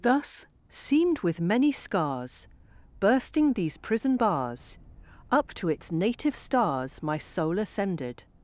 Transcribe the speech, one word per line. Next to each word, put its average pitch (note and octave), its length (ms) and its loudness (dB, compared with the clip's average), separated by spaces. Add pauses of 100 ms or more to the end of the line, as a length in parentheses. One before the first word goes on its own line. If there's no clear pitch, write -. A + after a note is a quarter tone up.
"Thus, - 460 0 (200)
seamed D#4+ 520 2
with E3+ 200 0
many A#3 320 4
scars, C#3 760 -4 (520)
Bursting C4 540 4
these E3 240 -2
prison B3 400 0
bars, C#3 640 -2 (500)
Up - 240 2
to - 140 -4
its D3+ 240 -2
native A3 440 0
stars C#3+ 640 0
My D3+ 160 -2
soul E3+ 420 -2
ascended! F3+ 640 -4 (200)